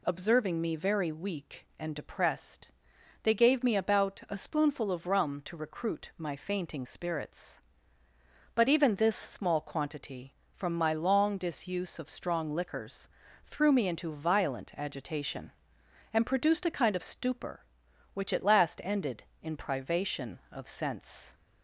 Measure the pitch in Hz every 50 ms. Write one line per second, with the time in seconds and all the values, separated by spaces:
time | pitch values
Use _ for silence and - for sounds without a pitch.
0 | _ - 175 180 180 208 233 247 214 196 170 165 165 165 160 151 170 196 208 208
1 | 185 160 156 156 170 202 175 143 - _ - - _ _ _ - 156 156 151 151
2 | - - - - 185 160 139 - - - - - - - _ _ _ _ _ _
3 | - - - _ - 220 220 196 233 240 269 240 254 247 220 202 180 - 202 202
4 | 196 196 196 - - - 202 190 - - - 302 311 294 294 - 220 202 185 165
5 | 165 175 196 196 170 147 143 143 - - - 151 151 151 - - - 226 165 -
6 | - - _ - 160 151 143 - - - 202 202 175 - - 139 127 - - -
7 | - 175 170 147 110 - - - - - - - _ _ _ _ _ _ _ _
8 | _ _ _ _ _ _ _ _ _ - _ - 233 254 294 294 294 240 202 -
9 | 220 220 208 - - - - - 196 180 165 156 - - - 160 147 143 - 147
10 | - - 135 127 127 139 _ _ _ _ _ - - 175 170 170 165 156 160 156
11 | 160 180 202 202 202 208 202 185 - 175 165 - - 185 180 180 180 - - -
12 | 147 - - - - 180 170 165 160 151 147 165 175 - - 131 110 117 - -
13 | - _ _ _ - - - - _ - - - 302 302 277 254 208 180 170 170
14 | - 165 151 147 143 170 185 208 190 147 127 107 - - - - 147 143 - 139
15 | - - 160 151 143 - - - 80 - _ _ _ _ _ _ _ _ _ -
16 | - _ - 220 226 - 262 247 - 311 330 - - 339 - - 262 220 196 175
17 | - - - _ - 254 247 - - 82 - - _ _ _ _ _ _ _ _
18 | _ _ _ 196 196 - 190 - - 196 214 208 175 165 - - - 185 208 208
19 | 160 143 117 - - _ _ _ - 160 160 - - - 139 135 131 139 170 175
20 | 196 - - - 131 117 87 131 _ _ - 135 131 - - - 156 143 123 92
21 | - - - - - - - _ _ _ _ _